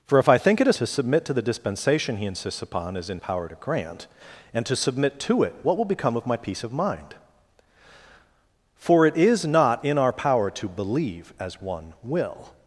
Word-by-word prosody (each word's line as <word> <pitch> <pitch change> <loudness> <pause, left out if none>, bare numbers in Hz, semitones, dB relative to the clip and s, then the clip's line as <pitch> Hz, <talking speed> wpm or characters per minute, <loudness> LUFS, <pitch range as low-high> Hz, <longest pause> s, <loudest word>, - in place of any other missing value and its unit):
For 140 - +6
if 130 - +3
I - - +9
think 195 - +4
it 265 - +4
a 245 - +7
to - - -2
submit 140 +4 0
to 145 - -3
the 120 - 0
dispensation 120 +3 -1
he 105 - -5
insists 95 -3 -7
upon 90 +2 -6
as 90 +1 -8
in 90 -3 -7
power 90 -1 -6
to 80 - -17
grant, - - -6 0.5
and 115 0 -2
to 130 - -1
submit 140 +1 0
to 225 - +2
it, - - -6
what - - +1
will 230 - +1
become 150 - -1
of 115 - -4
my 120 -1 0
peace 105 -5 -8
of - - -8
mind? - - -4 1.6
For 170 -2 +6
it 155 - +2
is 205 +3 +5
not 155 -5 +3
in 145 0 +1
our 130 -2 +4
power 125 -9 +1
to 105 - -7
believe 100 - -5
as 95 0 -9
one 80 -4 -9
will. - - -5
125 Hz, 210 wpm, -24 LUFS, 95-150 Hz, 1.6 s, I